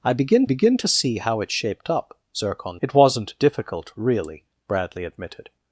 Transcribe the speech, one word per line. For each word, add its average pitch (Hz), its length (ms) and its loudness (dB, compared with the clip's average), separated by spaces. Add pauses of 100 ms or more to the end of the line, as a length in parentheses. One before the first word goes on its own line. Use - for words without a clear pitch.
"I 123 100 0
begin 175 340 2
begin 220 360 2
to - 100 -2
see 117 300 0
how 110 240 -2
it 95 80 -6
shaped - 400 -6
up," - 280 -4 (160)
Zircon. 95 480 -6
"It 135 140 -6
wasn't 131 420 4
difficult, 107 580 -2
really," 98 500 -2 (220)
Bradley 90 380 -4
admitted. - 460 -14 (200)